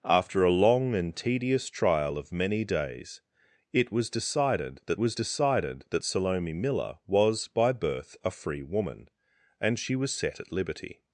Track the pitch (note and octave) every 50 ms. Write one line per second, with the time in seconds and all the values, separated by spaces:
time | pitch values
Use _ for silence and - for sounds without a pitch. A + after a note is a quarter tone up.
0 | - - E2+ F2+ F2 - - F#2+ F#2 F2+ F2+ F2+ G2 A2 B2 B2+ C3 B2+ A#2 F#2+
1 | F2 E2+ E2 - - A#2+ B2 B2+ A#2+ B2+ C3 A#2+ - - - - A2+ F#2+ E2 D2+
2 | D2 D2 D2 D2+ C#2+ - F2 F2 F2+ G2 G#2 A2 A2 G#2 F#2+ D#2 D2 C2+ B1 B1
3 | - - - - _ _ _ _ _ _ _ _ _ _ - C3 A#2+ - G#2 A#2
4 | A#2 - - A#2 - - - D3 C#3+ C3+ A#2 E2+ C#2+ C2 C2+ C2+ _ - E2+ -
5 | A2+ A#2 - - - - - - D3 C#3 C3+ G#2+ C2+ C2+ B1+ C2+ - _ - E2+
6 | - - - G2 F#2 F#2 F#2 F#2 F2 E2 D#2+ E2+ A2 C#3 C3 F#2 A#1 G#1 - _
7 | _ - F#2+ G2+ G#2+ A2 A2 G#2+ - - _ A2+ A2+ B2+ C3 A#2 - D#2 C2+ B1+
8 | - _ - - - F#2 - - - E2+ D2 D2 C#2 C#2 F2+ A2 G#2 D#2 A#1 G#1+
9 | - _ _ _ _ _ _ _ _ _ _ _ - G#2+ A#2 A2+ - - B2+ C3
10 | C3+ C3+ - - - D2 - - - - E2 F#2 F#2 E2 D#2 - - - - _
11 | _ _